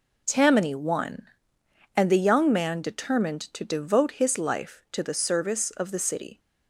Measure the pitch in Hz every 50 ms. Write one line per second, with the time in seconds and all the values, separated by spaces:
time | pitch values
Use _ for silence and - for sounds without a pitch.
0 | _ _ _ _ _ - - 262 277 302 285 220 175 147 139 135 147 160 170 -
1 | - - - - - _ _ _ _ _ _ _ _ _ _ _ _ _ _ -
2 | 196 180 190 190 185 202 214 277 330 311 233 180 170 160 165 170 160 160 - -
3 | - - 262 247 208 160 151 156 - - - - - - 160 151 147 151 202 240
4 | 294 285 - - 262 254 - - 165 147 123 73 - - - - _ _ - -
5 | 139 - 151 - - - 175 170 165 190 220 220 - - - - 180 190 196 180
6 | - - - - - - - _ _ _ _ _ _